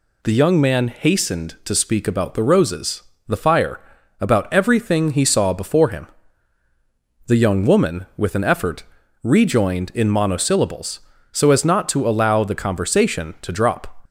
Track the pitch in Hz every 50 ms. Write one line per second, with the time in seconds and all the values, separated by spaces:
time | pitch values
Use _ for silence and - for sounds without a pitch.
0 | _ _ _ _ _ 113 107 120 143 170 185 160 139 131 131 127 123 120 - -
1 | - 151 190 190 - - 95 85 82 80 - _ _ - 104 - - - 110 107
2 | 95 107 90 98 87 - - 110 110 123 175 196 170 104 87 78 - - - -
3 | _ - _ _ _ - 104 - - 156 165 151 98 69 65 - - - - _
4 | _ _ _ _ - 101 120 101 - - - 185 190 240 240 226 233 - 175 160
5 | 160 156 127 143 135 - - 120 101 95 92 90 98 - - 156 160 110 - 73
6 | - - _ _ _ _ _ _ _ _ _ _ _ _ _ _ _ _ _ _
7 | _ _ _ _ _ - 120 117 117 107 98 98 98 123 196 220 135 80 85 90
8 | 95 _ _ - 104 95 - 98 101 120 170 - - 87 76 - - - _ _
9 | _ _ _ _ - 113 147 220 233 180 - 120 101 92 92 90 92 92 - 120
10 | 110 104 104 104 104 98 92 87 - - - 196 127 85 - - - - - -
11 | - _ _ _ _ _ - - - 143 143 135 - 160 180 208 - - - 143
12 | 127 117 110 110 110 110 107 110 107 98 98 - - 104 92 87 - - - 190
13 | 233 - - - 80 80 - - - - 87 104 113 120 90 - - - - -
14 | - _